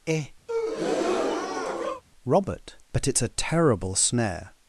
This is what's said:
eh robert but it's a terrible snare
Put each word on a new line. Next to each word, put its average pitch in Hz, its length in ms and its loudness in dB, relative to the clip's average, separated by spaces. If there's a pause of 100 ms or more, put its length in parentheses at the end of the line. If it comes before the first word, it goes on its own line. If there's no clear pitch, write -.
eh 160 200 -2 (2000)
robert 151 520 0 (160)
but - 160 2
it's - 120 0
a 120 60 0
terrible 107 720 2
snare 101 580 0 (140)